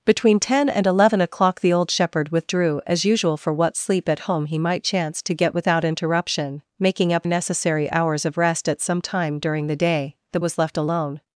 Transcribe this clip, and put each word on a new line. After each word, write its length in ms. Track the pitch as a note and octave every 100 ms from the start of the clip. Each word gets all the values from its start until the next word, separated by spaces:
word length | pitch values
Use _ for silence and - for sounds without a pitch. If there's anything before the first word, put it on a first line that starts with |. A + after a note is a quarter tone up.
Between 360 | - G#3+ A3+ G#3
ten 280 | - C4+ C#4+
and 200 | - F#3+
eleven 340 | F#3+ G#3+ G#3
o'clock 400 | F3 - F#3 -
the 100 | F3+
old 200 | F3 F3
shepherd 380 | - E3+ E3 D3
withdrew 520 | E3 - F3+ E3+ D3 -
as 180 | F3
usual 320 | G3 A3 F3 D3+
for 160 | -
what 240 | D3+ E3 -
sleep 320 | - F#3+ -
at 120 | D3+
home 260 | - E3+ D3+
he 100 | D#3
might 260 | E3 F3+
chance 380 | - F#3+ D#3+ -
to 140 | -
get 180 | E3 E3
without 320 | F3 F#3 E3
interruption, 800 | D#3+ D#3+ D#3+ E3 - - C#3+ C#3+ _ _
making 340 | F#3+ - F3
up 140 | E3+ E3+
necessary 640 | F3 - F3+ F3 D#3 D3
hours 340 | E3 E3 D3+
of 120 | D#3 D#3+
rest 300 | E3+ E3 -
at 140 | -
some 200 | - F3
time 380 | - F#3+ E3 D3
during 280 | D#3 D3+ D3+
the 80 |
day; 400 | D3 E3+ D#3+ C#3 - _
the 80 | F3
was 160 | E3+ -
left 220 | D#3+ E3+
alone. 420 | D3+ E3+ D3 C#3+ _